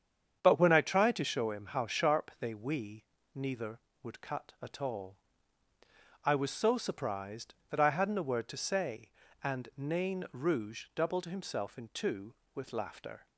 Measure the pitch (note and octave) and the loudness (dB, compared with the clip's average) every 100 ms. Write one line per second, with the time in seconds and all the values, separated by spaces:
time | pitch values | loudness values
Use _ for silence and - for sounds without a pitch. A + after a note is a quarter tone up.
0 | _ _ _ _ F#3 D#3+ F3 D#3+ - F#3+ | _ _ _ _ 6 8 8 8 6 4
1 | A3 A3+ C#3+ C3+ A2+ G#2 G2+ C#3 A2+ - | 4 2 -2 0 -2 -2 -4 -4 -2 2
2 | D#3+ D3+ - - A#2+ G#2+ A#2 D3+ G#2 G#2+ | 4 4 0 -8 -6 -6 -4 -4 -6 -12
3 | _ _ _ C#3 C3+ A#2+ A2 A2+ _ _ | _ _ _ -6 -4 -4 -6 -8 _ _
4 | A#2+ - - C#3+ - _ B2 - C#3 G#2+ | -12 -12 -8 -8 -8 _ -14 -6 -6 -4
5 | F#2+ F#2+ _ _ _ _ _ _ - - | -10 -16 _ _ _ _ _ _ -20 -20
6 | - - D3+ C#3+ C3+ - G#3+ A#3+ - - | -20 -4 2 2 0 2 2 4 -2 -4
7 | A#2+ G2 G2 A2 - - _ D3+ D3 D3 | -4 -4 -6 -10 -14 -20 _ 4 4 4
8 | G3 G#3 C#3+ A#2+ A2+ - - G3 D#3+ A2 | 0 0 0 0 -2 -8 -2 -2 -2 -6
9 | - _ - _ C#3 C3 A#2+ - C#3+ E3+ | -14 _ -20 _ -4 -4 -6 -8 -4 -2
10 | F#3 F#3 - B2 D#3+ C#3 G#2+ A2+ - - | -2 -4 -8 -2 0 0 -2 -10 -10 -2
11 | E3 F#3 F3 F#3+ - A#2 G2+ - A#2 - | 0 -2 -4 -8 -4 -4 -4 -8 -12 -4
12 | G3 G2+ G#2 _ _ - C3 A2+ F#2 - | -2 -2 -8 _ _ -10 -6 -6 -6 -10
13 | - A2 _ | -14 -14 _